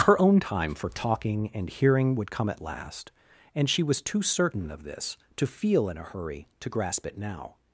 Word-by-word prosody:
Her 205 -2 +9
own 195 +1 +8
time 85 - -2
for - - -5
talking 110 -2 -2
and 95 -5 -5
hearing 130 +2 +4
would 105 -4 -3
come 110 -4 -2
at 100 - -5
last, - - -10 0.4
and 145 -2 +2
she 155 +6 +4
was 145 -5 +2
too 210 -1 -1
certain 170 - +1
of 75 +1 -14
this 75 - -6 0.2
to 140 - +1
feel 190 - +1
in 85 - -9
a 80 - -11
hurry 80 -5 -9
to - - -7
grasp - - -2
it - - -9
now. 100 -2 -9
110 Hz, 210 wpm, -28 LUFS, 90-145 Hz, 0.4 s, Her